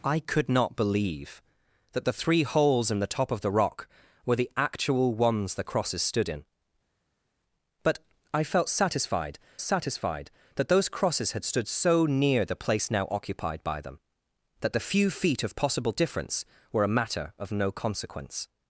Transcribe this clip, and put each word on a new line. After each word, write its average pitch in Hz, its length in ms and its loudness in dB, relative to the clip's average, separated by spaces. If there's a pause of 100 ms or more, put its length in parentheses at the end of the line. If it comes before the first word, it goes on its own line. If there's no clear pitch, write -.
I 147 160 0
could 147 300 0
not 127 260 4
believe 101 640 0 (500)
that - 140 -4
the 123 80 2
three 165 280 2
holes 139 480 4
in 104 100 0
the 101 140 -2
top 135 160 0
of 110 120 -2
the 101 100 0
rock 101 360 0 (380)
were 123 100 4
the 123 220 0
actual 127 560 0
ones 107 420 2
the 95 80 -4
crosses 92 380 -2
stood - 280 0
in, 76 140 -6 (1400)
but - 160 0 (340)
I 156 100 0
felt 170 280 0
satisfied 90 680 -2 (220)
satisfied 92 680 -4 (260)
that 135 120 0
those 190 220 4
crosses - 420 -2
had - 140 -6
stood 117 220 -2
so 170 380 2
near 135 380 4
the 87 120 -2
place - 340 -2
now 98 200 0
occupied 82 540 -4
by 76 160 -4
them, 69 200 -14 (600)
that - 140 -2
the 117 60 2
few 196 300 2
feet 147 340 0
of 107 120 -6
possible 120 360 0
difference - 520 -4 (280)
were 107 120 2
a 104 140 2
matter 113 400 -4
of 101 140 -8
no 101 200 0
consequence. - 760 -8 (220)